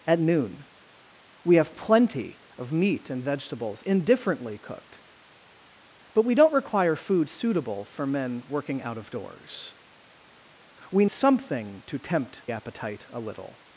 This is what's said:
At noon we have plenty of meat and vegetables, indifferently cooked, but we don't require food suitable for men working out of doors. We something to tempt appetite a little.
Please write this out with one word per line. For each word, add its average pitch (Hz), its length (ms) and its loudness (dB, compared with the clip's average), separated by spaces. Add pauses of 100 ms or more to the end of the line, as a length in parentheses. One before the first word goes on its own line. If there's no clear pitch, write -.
At 165 140 4
noon 156 460 0 (760)
we 175 120 6
have 156 200 4
plenty 220 640 2 (180)
of 123 140 -8
meat 165 380 0
and 127 140 -6
vegetables, 123 600 -6
indifferently 180 760 0
cooked, - 420 -16 (1120)
but 220 120 4
we 247 100 2
don't 311 180 8
require 196 420 2
food 165 340 0
suitable 120 560 -4
for - 200 -8
men 131 420 -4
working 139 340 -4
out 117 160 -6
of 107 120 -14
doors. - 680 -12 (1160)
We 196 180 6
something 127 760 0
to - 120 -8
tempt - 540 -4
appetite 107 600 -8
a 120 60 -10
little. 98 400 -12 (180)